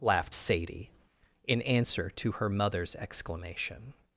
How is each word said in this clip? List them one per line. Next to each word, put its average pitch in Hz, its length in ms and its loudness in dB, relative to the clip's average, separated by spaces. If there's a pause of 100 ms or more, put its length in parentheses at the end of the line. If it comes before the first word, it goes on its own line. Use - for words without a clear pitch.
laughed 98 340 4
Sadie, 85 560 2 (540)
in 120 180 2
answer 120 500 0
to - 220 -2
her 107 160 -2
mother's 98 480 0
exclamation. 87 960 -8 (240)